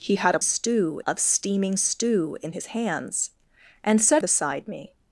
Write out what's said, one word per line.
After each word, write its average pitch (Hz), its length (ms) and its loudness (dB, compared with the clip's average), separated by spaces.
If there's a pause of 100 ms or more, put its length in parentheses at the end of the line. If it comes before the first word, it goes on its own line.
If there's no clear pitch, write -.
He - 140 2
had 180 180 2
a - 80 0
stew 196 640 0
of - 140 -2
steaming 196 580 0
stew 202 640 0
in 165 120 -8
his - 160 -10
hands, 180 640 -6 (520)
and 214 160 6
set 233 240 6
beside 147 480 -2
me. - 260 -14 (180)